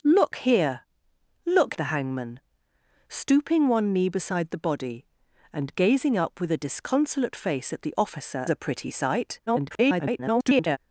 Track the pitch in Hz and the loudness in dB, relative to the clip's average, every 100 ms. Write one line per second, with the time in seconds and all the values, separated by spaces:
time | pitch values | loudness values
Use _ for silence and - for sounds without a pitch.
0 | 294 370 - - 254 226 151 127 _ _ | 6 6 4 0 2 4 2 -2 _ _
1 | _ _ _ _ - 370 - - 139 151 | _ _ _ _ 0 2 2 -2 -2 -2
2 | 131 131 120 120 _ _ _ _ _ _ | -2 -4 -6 -12 _ _ _ _ _ _
3 | _ - - 277 - 330 277 226 208 190 | _ -14 2 2 4 2 4 2 2 2
4 | 185 185 - 180 165 165 165 147 131 120 | 0 -2 -4 -4 -4 -4 -4 -2 -4 -8
5 | _ _ _ _ _ 147 139 - 185 262 | _ _ _ _ _ -6 -6 2 4 4
6 | 294 214 165 - 170 165 143 - - 269 | 2 0 -2 -4 -2 -2 -4 -8 -2 0
7 | 294 285 247 - 190 139 - - 156 - | 0 -2 -4 -4 -4 -4 -6 -8 -6 -2
8 | - 151 - 135 131 147 - 131 127 - | -2 -4 -8 -6 -2 -2 -2 -6 -6 -4
9 | 135 185 - - - 233 139 - 262 - | -2 -2 -4 -8 -2 -2 -2 2 2 2
10 | 147 247 247 226 - 269 165 139 _ | -2 -4 0 0 4 2 2 -4 _